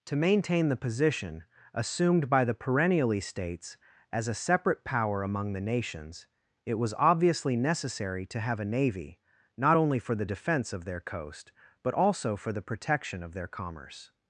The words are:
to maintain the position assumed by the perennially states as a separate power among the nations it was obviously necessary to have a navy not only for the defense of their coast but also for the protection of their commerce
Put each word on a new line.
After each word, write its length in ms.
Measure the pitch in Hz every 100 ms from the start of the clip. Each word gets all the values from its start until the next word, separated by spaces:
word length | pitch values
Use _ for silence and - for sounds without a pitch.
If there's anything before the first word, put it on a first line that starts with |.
to 100 | -
maintain 540 | 143 170 208 170 175 160
the 80 |
position 680 | 131 127 113 156 - 92 80 - _ -
assumed 560 | 107 113 - 175 175 131
by 160 | 135
the 100 | 120
perennially 640 | 117 - 127 175 175 123 104
states 580 | - - 87 87 - - _ _ _
as 160 | 117 113
a 60 |
separate 500 | 110 - 175 190 -
power 400 | - 127 110 101
among 300 | 98 101 101
the 80 | 98
nations 680 | 101 123 110 82 80 90 - _ _ _
it 100 | -
was 200 | 110 117
obviously 600 | - 156 170 175 160 143
necessary 720 | 120 135 165 131 - 98 92 92
to 120 | 113
have 200 | 117 110
a 60 |
navy 540 | 104 120 139 95 73 - _ _ _ -
not 200 | 139
only 240 | 165 156 131
for 160 | -
the 100 | 110
defense 480 | 98 98 - 156 113
of 120 | 95
their 160 | 87 87
coast 520 | - 87 76 - - _ - _
but 120 | 127
also 420 | - 196 190 120 104
for 160 | 113
the 100 | 101
protection 600 | - 113 - 147 - 92
of 100 | 85
their 160 | 90 87
commerce 640 | - 90 80 65 - - _